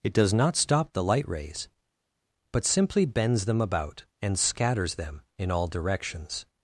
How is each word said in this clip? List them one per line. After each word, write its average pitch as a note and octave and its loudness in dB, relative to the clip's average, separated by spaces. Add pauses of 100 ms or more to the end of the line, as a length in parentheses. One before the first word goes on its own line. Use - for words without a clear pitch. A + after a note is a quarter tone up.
It F#2 -2
does G#2 4
not C3+ 4
stop - 0
the F#2+ 0
light A#2 2
rays, D2+ -8 (840)
but A#2+ -2
simply G3 2
bends A2+ 2
them A2+ 2
about F2 -4 (160)
and G2 -2
scatters A#2+ 0
them D#2 -10 (160)
in F#2 -2
all F2 0
directions. F2 -6 (180)